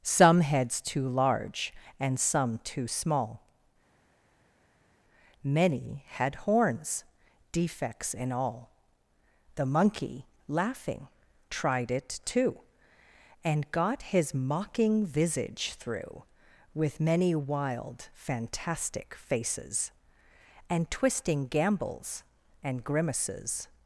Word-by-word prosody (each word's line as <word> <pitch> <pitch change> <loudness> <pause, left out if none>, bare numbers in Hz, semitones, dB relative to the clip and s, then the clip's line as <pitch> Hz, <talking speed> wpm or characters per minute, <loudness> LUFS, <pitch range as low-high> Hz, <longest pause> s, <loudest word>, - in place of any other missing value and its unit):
Some 175 -1 +9
heads 135 -6 +2
too 135 -3 -2
large, 130 -1 +1 0.3
and 135 -1 0
some 115 -2 +3
too 130 -4 -5
small; 120 -2 -1 2.0
Many 140 -1 +2
had 130 +2 -1
horns, 205 -7 +2 0.5
defects 155 -8 -2
in 125 +1 -4
all. 125 -3 -4 0.8
The 140 - -1
Monkey, 150 -3 +2 0.2
laughing, 175 - -2 0.4
tried 125 -1 0
it, 125 0 -3
too, 250 +1 +1 0.8
And 150 -2 0
got 170 - 0
his 175 -8 +1
mocking 210 - +1
visage 160 0 -1
through, - - -8 0.5
With 155 0 -1
many 165 +2 +4
wild, 140 -4 -4
fantastic 130 +8 -4
faces; - - -2 0.8
And 170 -1 0
twisting 185 - +1
gambols 155 +10 -1 0.4
and 130 -3 -3
grimaces. 145 +1 -1
150 Hz, 90 wpm, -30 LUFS, 130-170 Hz, 2.0 s, Some